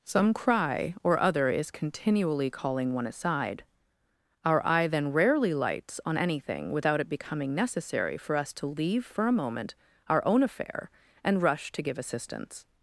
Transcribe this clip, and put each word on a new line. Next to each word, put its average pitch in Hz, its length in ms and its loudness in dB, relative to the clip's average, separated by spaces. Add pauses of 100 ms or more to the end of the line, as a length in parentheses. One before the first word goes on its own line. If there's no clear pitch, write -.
Some 208 300 4
cry 175 680 0
or 175 160 4
other 147 300 2
is 151 220 -2
continually 156 800 0
calling 131 440 -2
one 123 140 -2
aside: 131 560 -4 (800)
our 160 220 4
eye 165 220 4
then 147 240 0
rarely 208 420 4
lights 123 520 -2
on 160 120 0
anything 135 560 -2
without 151 300 2
it 147 80 -4
becoming 143 440 -4
necessary 139 640 -2
for - 180 -4
us 143 180 -4
to - 120 -8
leave 160 400 -2
for 214 220 -2
a 247 60 4
moment 117 420 -2 (320)
our 156 180 4
own 240 180 6
affair - 460 -6 (340)
and 190 200 2
rush 147 300 2
to 160 100 -6
give 135 160 -4
assistance. - 640 -8 (180)